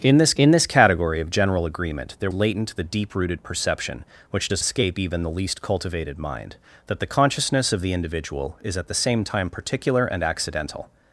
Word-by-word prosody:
In 135 +2 +7
this 160 -2 +7
in 140 +2 +7
this 165 -1 +7
category 85 -4 +5
of 80 - -6
general 95 -2 +1
agreement 80 -2 -7
there 95 - -2
latent 105 +2 -1
the 90 - -4
deep 105 +5 -5
rooted 90 -3 -3
perception, - - -3 0.3
which - - -1
does - - -1
escape 90 +1 +1
even 90 -3 -3
the 80 - -4
least 95 +3 -4
cultivated 80 -5 -4
mind, 75 -4 -9 0.3
that - - -4
the - - -3
consciousness 140 -3 +2
of 110 - 0
the 95 0 -2
individual 80 -5 -6
is - - -4
at - - -6
the - - -7
same 115 -4 +2
time 95 -2 -2
particular 125 +6 -1
and 95 -8 -3
accidental. 80 0 -4
95 Hz, 195 wpm, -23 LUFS, 85-110 Hz, 0.3 s, In